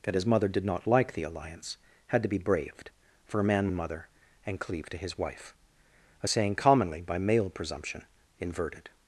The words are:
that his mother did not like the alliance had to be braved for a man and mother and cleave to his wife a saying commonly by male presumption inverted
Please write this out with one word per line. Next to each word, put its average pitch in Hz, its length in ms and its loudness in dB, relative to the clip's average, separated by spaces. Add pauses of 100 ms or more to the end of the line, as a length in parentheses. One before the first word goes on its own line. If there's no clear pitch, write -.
that 95 120 -2
his 92 100 2
mother 107 220 4
did 95 180 -2
not 92 220 -2
like 123 260 4
the 82 100 -4
alliance 80 540 -10 (300)
had 117 160 2
to 104 60 -2
be 98 80 0
braved 90 540 -2 (360)
for 107 120 -2
a 104 40 2
man 101 240 2
and 92 100 -2
mother 82 320 -6 (380)
and 98 140 -6
cleave 85 300 -6
to 92 80 -8
his 90 200 -8
wife - 360 -6 (680)
a 101 60 -4
saying 101 300 2
commonly 95 460 4
by 87 160 -4
male 101 320 2
presumption - 540 -10 (360)
inverted 87 500 -6 (180)